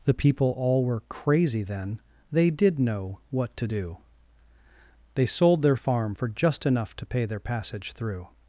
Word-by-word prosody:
The 140 - +5
people 135 -1 +3
all 130 0 +2
were 120 -3 -2
crazy 145 -7 +1
then, 100 +2 -7 0.3
they 165 +2 +5
did 170 0 +3
know 100 -6 -2
what 130 -3 -3
to 120 - -3
do. 100 -6 -5 1.2
They 130 - +3
sold 175 +4 +4
their 145 -2 +6
farm 120 -5 -1
for 125 +6 -4
just 155 +9 0
enough 125 -6 0
to - - -9
pay 125 -2 -2
their 110 -1 -6
passage 105 -1 -6
through. 100 -6 -7
125 Hz, 170 wpm, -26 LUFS, 105-140 Hz, 1.2 s, their